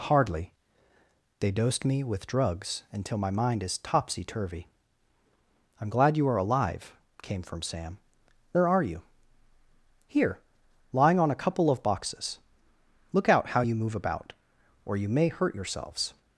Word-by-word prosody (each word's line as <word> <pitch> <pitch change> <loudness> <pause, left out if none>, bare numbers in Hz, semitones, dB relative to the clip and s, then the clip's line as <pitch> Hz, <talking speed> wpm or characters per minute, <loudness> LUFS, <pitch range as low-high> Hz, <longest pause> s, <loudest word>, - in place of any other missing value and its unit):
"Hardly. 95 - +2 0.9
They 100 - +2
dosed 115 +6 0
me 135 +1 +1
with 105 -7 -5
drugs 125 -10 -1
until 105 +2 -5
my 95 -1 -1
mind 115 +2 0
is 90 -1 -2
topsy - - -1
turvy." 90 -4 -7 1.1
"I'm 110 - -6
glad 140 +7 +5
you 145 -2 +4
are 125 -3 +2
alive," 95 - -1 0.3
came 95 -3 -6
from 85 0 -11
Sam. 80 +3 -7 0.5
"Where 175 0 +4
are 190 +2 +5
you?" 85 - -5 1.0
"Here, - - +1 0.5
lying 150 +7 +6
on 160 -3 +5
a - - -1
couple 185 0 +2
of 130 -4 +1
boxes. 105 -3 -2 0.7
Look 195 +3 +3
out 210 - +6
how 125 - +3
you 115 -2 +2
move 110 0 -2
about, 105 - -5 0.5
or 100 - -3
you 100 0 -2
may 155 +9 +4
hurt 185 +3 -1
yourselves." 95 -3 -4
115 Hz, 150 wpm, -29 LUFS, 95-145 Hz, 1.1 s, lying